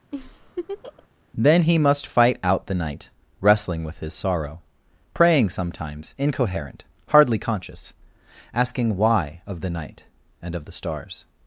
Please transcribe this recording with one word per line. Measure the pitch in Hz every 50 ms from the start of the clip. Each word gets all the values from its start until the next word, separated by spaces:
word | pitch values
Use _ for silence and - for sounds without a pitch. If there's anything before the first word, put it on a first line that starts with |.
| _ _ - 269 - - - _ - - _ 359 339 - 392 - - - _ - _ _ _ _ _ _ -
Then | - 113 143 165 175 160
he | 160 170
must | 160 151 143 143 - -
fight | - - 123 117 123 - - -
out | 92 95 90 -
the | - 95
night, | 90 82 76 71 71 - - _ _ _ _ _ _
wrestling | 98 101 107 104 - - 85 82 82
with | 78 78
his | - 82 78 -
sorrow, | - - 98 90 82 76 71 76 85 _ _ _ _ _ _ _ _ _ _ _
praying | - 120 170 165 143 117 92
sometimes, | - - 90 87 - - 82 76 73 76 78 - - -
incoherent, | 139 147 143 - 127 95 90 87 71 69 - - - _ _ _ _
hardly | - - 151 151 127 113 107
conscious, | - - 110 95 - - - - - - - _ - - _ _ _ _ - - - - -
asking | 123 123 - - - 120 113 101
"Why" | 90 104 113 117 101 80 73 78 85 _
of | 101 98 85
the | 95 90
night | 85 85 76 73 - - - _ _ _ _ _ _ _ -
and | 87 82
of | 82 76
the | -
stars. | - - - 87 78 73 - - - - - _ _ _ _